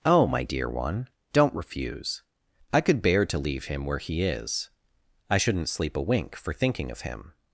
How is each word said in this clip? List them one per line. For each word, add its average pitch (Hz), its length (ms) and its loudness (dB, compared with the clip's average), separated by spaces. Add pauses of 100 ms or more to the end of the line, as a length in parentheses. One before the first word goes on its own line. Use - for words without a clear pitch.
"Oh, 160 220 6
my 64 160 0
dear 64 260 -2
one, 71 400 -4 (240)
don't 147 200 6
refuse. - 680 -8 (500)
I 156 80 6
could 151 200 2
bear 98 240 4
to 90 120 -4
leave 69 280 -4
him 69 200 -4
where 71 140 -2
he 80 240 -2
is. 60 460 -4 (600)
I 101 80 4
shouldn't 95 320 0
sleep - 260 -4
a 73 60 0
wink 85 360 0
for - 180 -6
thinking 117 360 -2
of - 120 -10
him." 57 320 -10 (200)